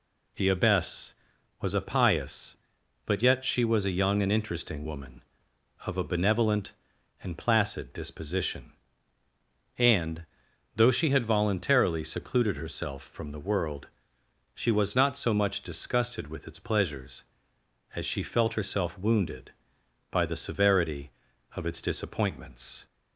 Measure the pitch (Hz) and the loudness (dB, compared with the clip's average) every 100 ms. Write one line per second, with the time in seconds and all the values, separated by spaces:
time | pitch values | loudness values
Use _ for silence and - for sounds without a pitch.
0 | _ _ _ - 95 90 113 98 - - | _ _ _ 0 2 4 6 4 2 -8
1 | - - _ _ _ _ 98 95 - 135 | -10 -14 _ _ _ _ -2 -2 0 4
2 | 120 82 67 - - - _ _ _ _ | 4 4 -2 -10 -12 -16 _ _ _ _
3 | - 101 120 127 - - 117 110 98 90 | -2 2 4 2 0 0 2 2 2 2
4 | 98 101 98 107 107 85 - 76 76 73 | 2 2 2 0 0 -6 -6 -6 -6 -8
5 | 67 - _ _ _ _ _ _ - 90 | -10 -16 _ _ _ _ _ _ -6 -4
6 | 78 87 98 107 110 104 - _ _ _ | -2 0 2 4 2 2 -2 _ _ _
7 | _ _ 92 82 - 113 101 - 67 - | _ _ -8 -4 2 2 2 -4 -8 -8
8 | 76 - 76 90 82 76 62 _ _ _ | -8 -8 -4 -2 -2 -6 -12 _ _ _
9 | _ _ _ _ _ _ _ - 123 101 | _ _ _ _ _ _ _ 2 4 4
10 | 82 80 - _ _ _ _ - 117 120 | 0 -6 -12 _ _ _ _ 4 4 4
11 | 151 135 110 107 107 95 - 135 98 82 | 2 0 2 2 2 0 2 4 4 0
12 | 78 - - 127 110 73 78 - 78 69 | -4 -6 0 2 2 0 -6 -6 -6 -6
13 | - - 76 73 80 104 80 73 - _ | -12 -10 -8 -6 -2 0 0 -4 -12 _
14 | _ _ _ _ _ - - 104 101 127 | _ _ _ _ _ -4 0 2 2 2
15 | 139 - 120 104 101 - - 82 - 123 | 2 0 0 2 2 -2 -8 -8 -2 0
16 | 117 - 73 76 - - - 107 87 69 | 0 -6 -8 -8 -10 -16 0 2 2 -2
17 | 65 - _ _ _ _ _ _ _ - | -10 -16 _ _ _ _ _ _ _ -6
18 | - - 87 120 113 - 98 101 90 - | -4 -4 0 0 0 -2 -4 -2 -2 -2
19 | 101 113 90 65 - _ _ _ _ _ | 0 2 0 -6 -14 _ _ _ _ _
20 | _ 92 85 80 - 82 101 95 80 73 | _ -2 0 -2 -4 2 4 4 2 -4
21 | 71 _ _ _ _ - 85 85 - 80 | -10 _ _ _ _ -4 -4 -2 -4 -4
22 | - - 104 76 69 - - - - _ | -6 -2 -2 -4 -14 -12 -12 -12 -16 _
23 | _ | _